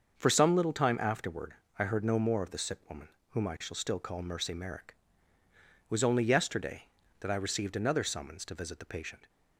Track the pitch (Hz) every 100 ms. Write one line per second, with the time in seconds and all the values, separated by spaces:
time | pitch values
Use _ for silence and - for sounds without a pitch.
0 | _ _ 131 - 156 175 165 151 135 117
1 | 107 110 95 78 - - _ - 98 110
2 | 110 113 110 113 87 - - - _ 76
3 | 73 _ _ 120 98 80 - - - 92
4 | - 87 87 85 - 85 92 - - _
5 | _ _ _ _ _ _ - _ _ 110
6 | 123 123 113 135 - 110 73 - - _
7 | _ _ 95 101 98 - 98 101 113 156
8 | 104 - 71 98 - 92 85 87 - 85
9 | 78 - - _ _